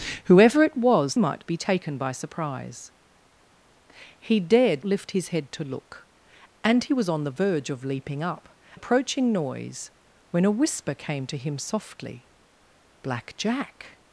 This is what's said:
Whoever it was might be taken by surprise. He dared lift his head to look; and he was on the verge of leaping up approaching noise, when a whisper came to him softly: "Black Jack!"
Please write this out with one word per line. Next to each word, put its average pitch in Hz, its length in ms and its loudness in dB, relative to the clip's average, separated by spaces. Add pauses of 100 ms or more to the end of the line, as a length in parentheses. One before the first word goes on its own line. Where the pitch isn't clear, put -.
(240)
Whoever 226 380 8
it 302 140 0
was 220 380 2
might 165 300 0
be 165 120 -4
taken 175 400 -2
by 131 140 -4
surprise. 127 800 -10 (1300)
He 220 200 2
dared 185 460 4
lift 196 280 -2
his 190 160 -2
head 151 240 -4
to 160 120 -8
look; - 420 -12 (560)
and 233 220 4
he 294 100 -2
was 240 140 0
on 156 160 -2
the 147 60 -2
verge 160 380 -2
of 127 160 -6
leaping 139 380 -6
up 170 260 -6 (260)
approaching 254 580 0
noise, 127 580 -4 (420)
when 175 120 2
a 208 80 4
whisper 233 420 -2
came 139 340 -6
to 147 100 -8
him 143 200 -6
softly: - 680 -8 (760)
"Black 123 360 -6
Jack!" - 640 -6 (120)